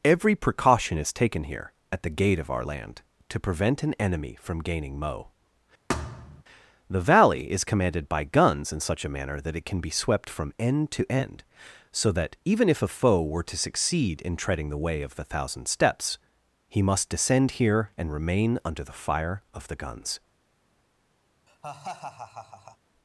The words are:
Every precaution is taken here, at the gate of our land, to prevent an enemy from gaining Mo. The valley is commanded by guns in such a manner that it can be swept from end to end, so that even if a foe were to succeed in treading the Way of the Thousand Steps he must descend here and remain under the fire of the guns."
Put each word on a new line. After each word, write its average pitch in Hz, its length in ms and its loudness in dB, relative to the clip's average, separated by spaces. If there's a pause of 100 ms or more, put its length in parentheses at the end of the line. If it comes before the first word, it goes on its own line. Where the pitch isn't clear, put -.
Every 180 320 4
precaution - 600 4
is 73 160 -2
taken 107 300 0
here, - 300 -10 (180)
at - 100 -4
the 85 80 -4
gate 95 300 2
of 67 100 -6
our 60 160 -2
land, 62 380 -8 (260)
to - 120 -6
prevent 98 440 2
an 156 120 0
enemy 80 440 -2
from 82 240 -6
gaining 78 340 -4
Mo. 71 340 -6 (1600)
The 92 100 0
valley 101 500 6
is 98 140 0
commanded 87 420 2
by 76 180 -2
guns 82 460 4
in 78 80 -6
such - 240 -4
a 76 60 -6
manner 69 320 -6
that 78 160 -6
it 80 80 -8
can 92 160 -2
be 80 80 -6
swept - 400 -2
from 73 300 -6
end 143 320 0
to - 200 -2
end, 123 320 -4 (480)
so - 200 2
that 82 340 -2
even 214 240 4
if 151 140 2
a 104 40 0
foe 98 360 4
were 80 220 -2
to - 120 -8
succeed - 640 -2
in 87 160 -4
treading 78 320 -2
the 73 80 -4
Way 78 240 -2
of 69 140 -8
the 78 100 -8
Thousand 67 420 -6
Steps - 520 0 (520)
he 104 120 2
must 98 260 2
descend 131 440 2
here 110 440 2
and 80 160 -4
remain 92 500 0
under 80 200 -6
the - 100 -12
fire 82 480 -4 (140)
of 69 140 -14
the 76 60 -8
guns." 62 440 -10 (2750)